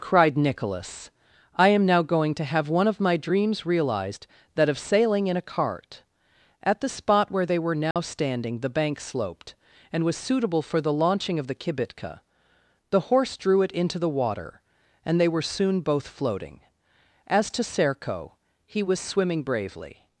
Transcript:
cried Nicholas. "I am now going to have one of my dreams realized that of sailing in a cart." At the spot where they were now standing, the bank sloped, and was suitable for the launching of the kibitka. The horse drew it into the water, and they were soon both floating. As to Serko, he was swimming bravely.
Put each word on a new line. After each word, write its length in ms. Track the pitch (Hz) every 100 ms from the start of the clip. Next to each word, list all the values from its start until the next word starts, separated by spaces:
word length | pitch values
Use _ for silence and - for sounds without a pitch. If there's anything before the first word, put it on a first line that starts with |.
cried 340 | - 185 160
Nicholas. 760 | 139 143 - 107 90 - - - _ _ _ _
"I 120 | - 190
am 180 | 208
now 160 | 190 175
going 320 | 156 165 156
to 100 | 151
have 240 | 143 160 147
one 200 | 165 208
of 120 | 202
my 180 | 196 175
dreams 500 | 170 190 214 214 165
realized 580 | 175 143 104 98 101 - - _
that 120 | - 147
of 120 | 143
sailing 480 | - 208 226 202 196
in 100 | 180
a 60 |
cart." 580 | - - 135 92 _ - _ _ _ _ _ _
At 180 | - 208
the 80 | 269
spot 400 | - - 208 202
where 160 | 190
they 140 | 175 175
were 160 | 165
now 260 | 156 156 165
standing, 600 | - - 143 123 117 117
the 80 | 131
bank 300 | 139 151 143
sloped, 540 | - 131 101 85 - - _ - -
and 100 | 165
was 140 | 165 160
suitable 460 | - 262 220 165
for 180 | - 165
the 120 | 151
launching 440 | 147 165 196 - 165
of 80 |
the 100 | 131
kibitka. 680 | 131 - 135 117 - 85 73 _ _ _ _ _ _ _
The 220 | 196 -
horse 260 | 254 262 -
drew 240 | 190 190
it 100 | 190
into 260 | 175 175 175
the 100 | 165
water, 540 | 139 120 101 82 - _ _ _ _
and 160 | - 170
they 60 | 170
were 160 | 160
soon 380 | - - 190 190
both 260 | 156 147 -
floating. 540 | - 131 98 73 69 _ _ _ _ _ _ -
As 240 | 196 214
to 120 | -
Serko, 680 | 226 - 151 139 - 92 73 _ _ _
he 160 | _ 214
was 180 | 185 185
swimming 440 | - 196 185 160
bravely. 640 | 131 117 95 85 73 - _ _